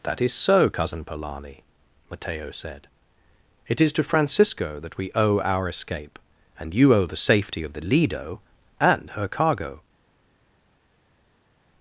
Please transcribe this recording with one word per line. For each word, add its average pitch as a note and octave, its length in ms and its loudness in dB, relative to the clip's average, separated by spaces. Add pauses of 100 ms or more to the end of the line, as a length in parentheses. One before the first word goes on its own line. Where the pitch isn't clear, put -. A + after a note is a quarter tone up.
"That D2+ 180 -4
is B2 120 2
so, F#3 360 4
Cousin E2 360 -4
Polani," C#2+ 600 -10 (440)
Matteo D#2+ 420 -8
said. C#2+ 360 -10 (800)
"It A#2+ 120 -2
is D#3 140 4
to D3+ 100 0
Francisco C#3+ 760 2
that D#2+ 180 -10
we F#2+ 160 -6
owe G#2 280 4
our F#2 280 0
escape, D2+ 480 -8 (420)
and D#2+ 140 -8
you C3 200 6
owe G2+ 120 4
the D#2+ 120 -6
safety - 440 2
of D2+ 120 -8
the D2+ 80 -8
Lido F2+ 600 -2 (380)
and D3+ 320 2
her G#2 180 -6
cargo." F#2 560 -2 (2000)